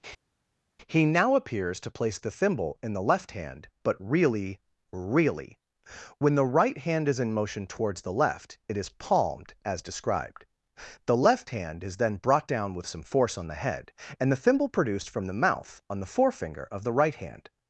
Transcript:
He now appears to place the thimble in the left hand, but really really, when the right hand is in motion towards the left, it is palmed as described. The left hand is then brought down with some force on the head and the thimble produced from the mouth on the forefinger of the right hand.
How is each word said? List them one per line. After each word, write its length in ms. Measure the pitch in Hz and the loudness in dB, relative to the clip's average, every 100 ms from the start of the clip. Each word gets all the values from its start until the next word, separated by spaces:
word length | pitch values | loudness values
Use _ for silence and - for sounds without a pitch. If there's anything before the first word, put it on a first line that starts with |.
| - - _ _ _ _ _ _ - | -18 -20 _ _ _ _ _ _ 0
He 180 | 165 156 | 4 4
now 300 | 165 226 269 | 4 4 2
appears 440 | - 107 90 92 | 0 -2 -2 -4
to 120 | - | -10
place 260 | - 113 98 | -4 -4 -2
the 140 | 110 | -8
thimble 480 | - 202 151 80 69 | 0 2 2 -2 -4
in 120 | 113 | -6
the 80 | 98 | -2
left 280 | 104 185 - | 2 0 -2
hand, 380 | 98 76 67 - _ | -12 -10 -12 -20 _
but 120 | 113 - | -2 -2
really 580 | 98 160 156 110 95 98 _ _ _ | -2 2 2 2 -4 -10 _ _ _
really, 680 | 92 92 139 151 78 67 - _ _ - - - - | -10 0 2 2 0 -10 -18 _ _ -20 -20 -20 2
when 160 | 143 | 4
the 100 | 143 | 6
right 320 | 131 139 233 143 | 4 4 2 0
hand 320 | 165 160 147 | -2 0 2
is 120 | 127 | 0
in 140 | 117 | 0
motion 340 | 110 104 - 95 | 0 -2 -4 -8
towards 340 | - 110 92 | -4 -4 -4
the 100 | 95 | -6
left, 460 | 98 143 - - - - | 0 0 0 -14 -18 -6
it 80 | 202 | -6
is 140 | - | -6
palmed 640 | _ - 185 92 67 - - | _ 0 2 2 -4 -16 -10
as 200 | 104 90 | -6 -6
described. 640 | - - 117 92 60 - - _ _ - - - - | -8 -6 -2 -2 -4 -14 -20 _ _ -20 -20 -10 0
The 120 | 120 | 4
left 320 | 175 247 - | 6 4 -2
hand 340 | 113 82 85 | -8 -6 -8
is 140 | 98 92 | -10 0
then 180 | 113 101 | 0 2
brought 320 | 120 143 - | 2 2 2
down 260 | 123 101 | -2 -2
with 140 | 90 - | -6 -8
some 160 | 82 | -12
force 340 | - 135 117 - | -2 2 2 0
on 80 | 82 | -8
the 80 | |
head 380 | 78 127 67 - _ - - | -4 -4 -6 -10 _ -18 -2
and 120 | 135 | 0
the 100 | 135 | 4
thimble 280 | 240 269 285 | 4 2 0
produced 420 | - 131 98 - | 0 0 -2 -4
from 160 | 113 95 | -6 -4
the 60 | |
mouth 500 | 98 175 101 - - _ | 0 0 0 -8 -20 _
on 120 | 101 | -8
the 100 | 95 | -4
forefinger 540 | - 262 - 82 73 69 | 0 0 0 -10 -8 -10
of 100 | 101 | -6
the 100 | 113 | -2
right 200 | 117 156 | 2 2
hand. 380 | - 80 - - _ | 0 -12 -14 -20 _